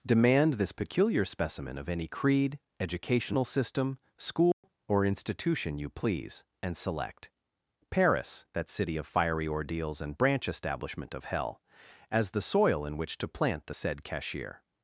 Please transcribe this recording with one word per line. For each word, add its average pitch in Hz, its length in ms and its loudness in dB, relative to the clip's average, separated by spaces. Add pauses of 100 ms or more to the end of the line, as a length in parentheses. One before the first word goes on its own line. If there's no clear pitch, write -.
Demand 127 500 6
this 101 180 0
peculiar 180 540 0
specimen 69 520 -4
of 71 100 -6
any 85 200 -2
creed, 139 500 2 (220)
educational 123 680 0
system, 135 540 -2 (180)
school, - 540 0 (160)
or 101 180 4
institution 98 720 -2
you 71 120 -6
please, 78 540 -4 (200)
and 90 120 -4
select 76 540 -6 (640)
Paris, 151 600 2
that 82 140 -2
city 80 300 -2
of 76 80 -4
fiery 82 420 2
ordeals 78 540 -4
and 73 160 -6
branch 135 300 2
establishment 71 680 -6
of 67 120 -10
hell, 67 360 -4 (480)
as 110 220 0
the 104 100 0
soil 123 420 2
in 73 140 -4
which 78 220 -4
to 104 80 -2
plant 104 400 -2
the - 80 -6
said 73 300 -4
cashier. 67 580 -8 (220)